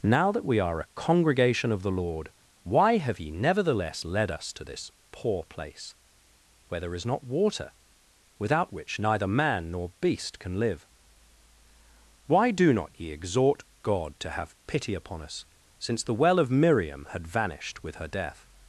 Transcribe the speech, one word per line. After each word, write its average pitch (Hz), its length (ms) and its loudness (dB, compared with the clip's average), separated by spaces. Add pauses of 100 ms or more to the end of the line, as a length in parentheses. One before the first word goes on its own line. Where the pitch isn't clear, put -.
Now 143 280 4
that 220 140 -2
we 117 140 2
are 85 200 0
'a 78 160 -6
congregation 131 760 4
of 98 120 -2
the 101 80 0
Lord,' 87 400 -4 (320)
why 180 340 4
have 135 220 -2
ye 78 100 -8
nevertheless 120 760 0
led 95 280 0
us - 200 -10
to - 120 -14
this - 280 -14 (200)
poor 98 320 -4
place - 500 -14 (720)
where 87 120 -4
there 87 140 -6
is 87 120 -8
not 127 180 -2
water, 160 480 -2 (680)
without 139 340 0
which - 280 -8
neither 104 280 2
man 104 440 0
nor 87 280 -6
beast - 380 -2
can 92 220 -6
live? 107 280 -2 (1400)
Why 202 220 6
do 175 240 6
not 87 240 -2
ye 80 140 -8
exhort 95 520 2 (180)
God 85 380 -2
to 80 100 -8
have 85 260 -8 (100)
pity - 280 -4
upon 82 280 -10
us - 240 -14 (320)
since - 240 -4
the 120 120 -4
well 165 240 4
of 139 120 0
Miriam 113 600 2
had 82 180 -10
vanished 87 560 -4
with 80 120 -10
her 80 120 -10
death?" 87 420 -8 (200)